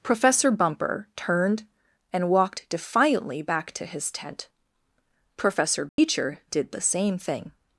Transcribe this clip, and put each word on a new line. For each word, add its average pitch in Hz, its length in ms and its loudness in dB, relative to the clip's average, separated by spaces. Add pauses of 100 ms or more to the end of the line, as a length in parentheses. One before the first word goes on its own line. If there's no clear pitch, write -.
Professor 262 460 4
Bumper 190 680 0
turned 185 500 0 (460)
and 180 180 0
walked 190 400 2
defiantly 190 720 0
back 160 320 -4
to - 120 -10
his 165 260 -8
tent. - 360 -12 (920)
Professor 160 480 0
Beecher 147 540 0 (100)
did 147 220 -2
the - 100 -8
same 190 360 0
thing. 156 340 -6 (280)